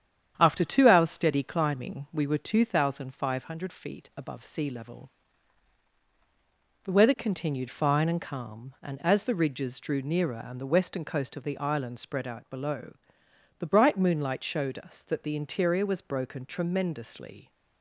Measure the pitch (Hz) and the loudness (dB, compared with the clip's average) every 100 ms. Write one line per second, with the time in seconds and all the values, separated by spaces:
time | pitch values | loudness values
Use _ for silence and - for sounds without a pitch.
0 | _ _ _ - 165 - 175 - 262 180 | _ _ _ 4 4 6 2 6 8 8
1 | 165 - 165 139 135 170 151 135 127 131 | 6 2 2 2 -2 0 0 -2 -8 -10
2 | 143 156 143 147 - 220 233 170 143 - | -8 -4 0 -2 2 2 2 2 0 -2
3 | 131 - 135 131 - 165 180 - - - | -10 -4 -2 -2 -6 -8 -8 -10 -12 -12
4 | - - 139 123 - - 147 120 117 117 | -14 -14 -12 -12 -10 -6 -6 -6 -12 -16
5 | 127 _ _ _ _ _ _ _ _ _ | -18 _ _ _ _ _ _ _ _ _
6 | _ _ _ _ _ _ _ _ - 185 | _ _ _ _ _ _ _ _ 0 6
7 | 226 - 220 180 160 135 127 - 147 147 | 6 4 -2 -2 -2 -4 -6 0 2 4
8 | 165 170 - 135 117 107 127 - - 135 | 2 -2 -6 -10 -10 -12 -14 -14 -12 -4
9 | 170 202 - 190 160 131 131 123 - 139 | 2 2 0 0 0 0 -6 -6 -4 -4
10 | 135 175 165 113 120 127 135 175 180 180 | 0 0 0 -4 -8 -8 0 2 2 -8
11 | 151 151 131 143 135 143 143 151 123 120 | -4 -4 -4 -6 -8 -4 -2 -2 -4 -8
12 | - 139 127 117 - 131 147 131 87 - | -6 -6 -6 -10 -12 -8 -6 -6 -10 -20
13 | _ _ _ _ _ _ 165 202 269 196 | _ _ _ _ _ _ 4 6 6 6
14 | 185 160 139 131 - 160 139 123 - - | 2 2 0 -4 -4 -2 -2 -4 -12 -18
15 | - 160 156 151 147 - 175 175 196 190 | -6 -4 -2 -4 -4 0 2 2 0 -2
16 | _ 135 131 127 131 - 175 185 185 139 | _ -4 -4 -8 -10 -4 0 0 -2 -4
17 | 113 - - - 143 _ _ _ | -10 -12 -14 -16 -20 _ _ _